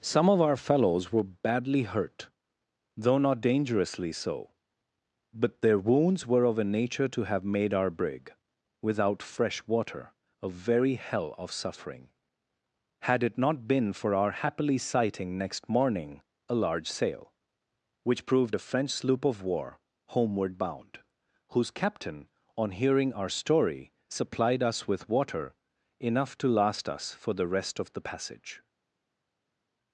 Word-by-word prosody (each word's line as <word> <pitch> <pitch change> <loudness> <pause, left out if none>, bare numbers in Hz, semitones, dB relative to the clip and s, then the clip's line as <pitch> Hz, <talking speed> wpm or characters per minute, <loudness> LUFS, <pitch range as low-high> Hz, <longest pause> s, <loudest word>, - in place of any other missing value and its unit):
Some 160 +6 +6
of 195 -4 +6
our 150 -3 +5
fellows 110 -10 +2
were 110 -1 +4
badly 125 +8 0
hurt, 105 - -5 0.7
though 125 +5 +4
not 135 -4 +2
dangerously 120 - +1
so; - - -6 0.8
but 120 +1 -2
their 110 -3 +6
wounds 145 - +3
were 125 +1 +5
of 115 -2 +2
a 110 - +2
nature 120 +7 0
to 120 -2 -3
have 100 0 -1
made 105 0 +1
our 95 -1 +2
brig, 65 -6 -5 0.5
without 105 -2 0
fresh - - -2
water, 115 0 -3 0.3
a - - -4
very 120 +9 +2
hell 120 - -4
of - - -10
suffering, 65 0 -8 0.9
had 125 0 +2
it 120 - 0
not 130 -3 0
been 130 -7 +3
for 105 +1 -1
our 100 +1 +3
happily 145 +1 0
sighting 105 -7 -1
next 95 0 -5
morning 100 - 0 0.3
a 120 - -1
large 80 -8 0
sail, - - -3 0.7
which 125 0 0
proved 130 -3 +3
a - - +1
French 130 +1 -1
sloop 130 +1 0
of 120 -9 +1
war 95 -1 -4 0.3
homeward 100 -6 0
bound, - - -6 0.5
whose 120 -1 +1
captain, 185 - -5 0.3
on 110 -3 -1
hearing 135 +4 +2
our 95 -3 -4
story, 110 - +1 0.2
supplied 125 +3 0
us 115 -2 0
with 100 - -3
water - - -1 0.5
enough 130 +3 -1
to 135 - +2
last 105 -2 +2
us - - -6
for - - -4
the 90 - -1
rest 95 +1 -2
of - - -6
the - - -8
passage. - - -10
115 Hz, 145 wpm, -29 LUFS, 100-130 Hz, 0.9 s, Some